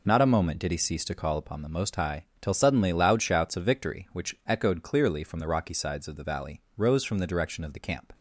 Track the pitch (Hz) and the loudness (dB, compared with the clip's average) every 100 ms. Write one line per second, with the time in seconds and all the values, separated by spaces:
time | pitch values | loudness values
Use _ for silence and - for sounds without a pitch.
0 | - 117 135 113 87 78 90 85 - 80 | 4 4 6 6 4 0 -2 -2 -2 -4
1 | - 87 80 76 - 76 76 80 98 - | -6 -4 -2 -2 -6 -12 -6 -4 -4 -2
2 | 76 76 - _ - 98 139 135 95 85 | -4 -4 -12 _ -4 2 4 4 2 4
3 | 90 113 - 87 82 90 92 135 78 58 | 4 4 2 2 2 -2 0 0 -2 -8
4 | - - 90 - - 113 107 85 - 143 | -10 -8 -10 -10 -4 0 0 0 0 2
5 | 131 76 80 82 80 82 - 80 76 73 | 2 0 -6 -6 -2 -2 -2 -8 -6 -6
6 | 76 76 73 71 69 76 _ - 113 135 | -8 -10 -6 -6 -8 -14 _ -2 2 2
7 | - 98 87 87 80 - 78 60 - 69 | 0 -2 0 0 -2 -6 -10 -8 -8 -8
8 | _ - | _ -20